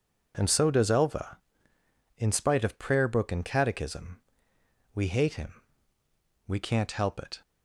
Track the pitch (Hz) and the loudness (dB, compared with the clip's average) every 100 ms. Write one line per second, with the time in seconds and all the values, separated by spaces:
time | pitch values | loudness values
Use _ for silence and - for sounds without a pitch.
0 | _ _ _ - 101 - 156 135 107 113 | _ _ _ -4 0 2 4 4 4 4
1 | 151 - - - _ _ _ _ _ _ | 2 -2 -10 -16 _ _ _ _ _ _
2 | _ _ 110 - 143 143 107 - - 135 | _ _ 0 0 2 2 0 -4 0 2
3 | 131 113 - 90 87 131 131 - 76 - | 2 0 0 -4 -2 0 0 -2 -6 -8
4 | 85 90 _ _ _ _ _ _ _ 101 | -14 -18 _ _ _ _ _ _ _ -4
5 | 95 107 151 - 80 - _ _ _ _ | -2 0 0 -2 -12 -14 _ _ _ _
6 | _ _ _ _ - 101 - 113 104 - | _ _ _ _ -6 -4 0 0 0 -2
7 | 101 - - - _ _ | -2 -4 -14 -18 _ _